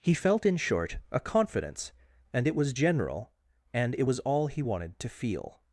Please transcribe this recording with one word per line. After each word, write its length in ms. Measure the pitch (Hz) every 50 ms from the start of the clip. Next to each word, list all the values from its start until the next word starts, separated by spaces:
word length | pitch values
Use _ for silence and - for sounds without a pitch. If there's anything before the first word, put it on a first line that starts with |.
| -
He 120 | 175 170
felt 320 | - - 185 202 226 -
in 100 | 202 185
short 400 | 160 - - 107 85 85 - - - - -
a 80 | - -
confidence, 720 | - - - 220 220 - - 104 80 76 - - - - - - - _ _ _ _ _ -
and 140 | 127 123
it 80 | 151 160
was 180 | 147 147 139
general, 640 | 127 127 147 170 170 143 92 65 67 87 107 _ _ _ _ _ _ _ _ _
and 240 | - 120 123 120 123
it 80 | -
was 160 | 135 127 127 127
all 260 | - 135 143 147 151
he 160 | 143 - 151
wanted 380 | 143 120 101 87 85 82 -
to 100 | _ -
feel. 520 | 120 - - - 117 95 - 50 - - _ _ _